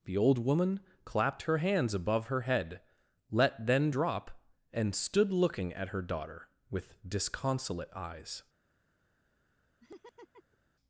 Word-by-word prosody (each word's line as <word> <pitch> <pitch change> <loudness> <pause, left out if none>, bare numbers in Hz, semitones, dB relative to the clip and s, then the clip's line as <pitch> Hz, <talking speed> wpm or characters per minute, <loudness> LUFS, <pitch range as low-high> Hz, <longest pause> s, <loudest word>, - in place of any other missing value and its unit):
The 95 +1 -3
old 130 +5 +6
woman 175 +10 +2 0.3
clapped 135 - 0
her 160 -1 +2
hands 175 - +2
above 110 +4 0
her 130 -1 0
head, 105 -9 -1 0.5
let 115 -1 +3
then 135 +4 +5
drop, 155 +5 -1 0.4
and 105 -4 -1
stood 200 -1 +3
looking 160 - +1
at 95 -1 -6
her 95 -2 -3
daughter 80 -3 -7 0.2
with - - -7
disconsolate 130 - -2
eyes. - - -9
130 Hz, 115 wpm, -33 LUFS, 100-155 Hz, 0.5 s, old